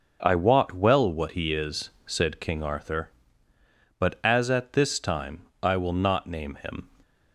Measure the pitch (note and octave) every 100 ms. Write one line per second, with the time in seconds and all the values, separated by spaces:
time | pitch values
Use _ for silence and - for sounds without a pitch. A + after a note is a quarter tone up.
0 | _ _ F#2 F2+ F#2+ C3+ - F2+ G#2 C#3
1 | G#2+ D#2 D#2 F2+ D#2 D#2 D2+ D#2 - _
2 | - - E2 D2 - D#2 D2+ D2 - D#2+
3 | D#2+ _ _ _ _ _ _ _ _ _
4 | F2+ - A2 A#2+ A#2+ B2+ B2 - C#3 -
5 | - D#2 C#2 D#2 - _ F#2 F#2 F2+ F2+
6 | G2 F#2+ - E2 C#2+ C#2 - - - _
7 | _ _ _